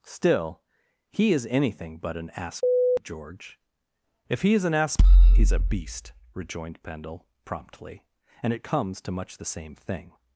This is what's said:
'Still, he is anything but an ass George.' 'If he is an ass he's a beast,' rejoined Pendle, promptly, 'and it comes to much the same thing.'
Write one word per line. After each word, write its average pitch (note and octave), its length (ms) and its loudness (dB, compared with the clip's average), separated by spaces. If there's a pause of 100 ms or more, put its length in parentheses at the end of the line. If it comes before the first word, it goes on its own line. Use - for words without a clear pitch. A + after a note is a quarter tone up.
'Still, F2+ 580 -2 (480)
he G#3+ 240 0
is B2+ 140 0
anything A2 500 -4
but E2+ 200 -8
an E2 140 -10
ass E2+ 300 -10 (420)
George.' D#2 560 -16 (720)
'If B2 120 -4
he G3+ 120 2
is G#3 100 2
an E3+ 100 0
ass D#3 240 0 (380)
he's A2 160 6
a F2+ 80 2
beast,' - 540 -6 (200)
rejoined E2 500 -12
Pendle, D#2+ 440 -14 (180)
promptly, - 640 -14 (340)
'and A#2 120 -2
it A#2 100 -8
comes G2+ 380 -4
to - 100 -8
much F#2 260 -10
the - 80 -16
same D#2 300 -12
thing.' F2 380 -10 (220)